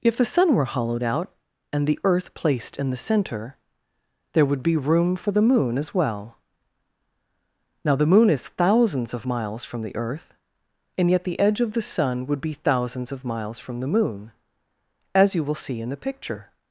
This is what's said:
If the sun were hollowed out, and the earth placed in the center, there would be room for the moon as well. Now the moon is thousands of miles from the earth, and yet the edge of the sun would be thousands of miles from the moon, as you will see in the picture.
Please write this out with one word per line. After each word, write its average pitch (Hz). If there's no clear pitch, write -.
If 226
the 247
sun 339
were 147
hollowed 117
out, 123
and 147
the 151
earth 180
placed -
in 139
the 127
center, 135
there 151
would 135
be 165
room 170
for 196
the 208
moon 175
as 151
well. 117
Now 143
the 147
moon 202
is 139
thousands 175
of 123
miles 120
from 117
the 110
earth, 117
and 175
yet 180
the -
edge 208
of 220
the 233
sun 127
would 143
be 156
thousands 127
of 131
miles 113
from 120
the 131
moon, 123
as 190
you 165
will 147
see 117
in 117
the 139
picture. 113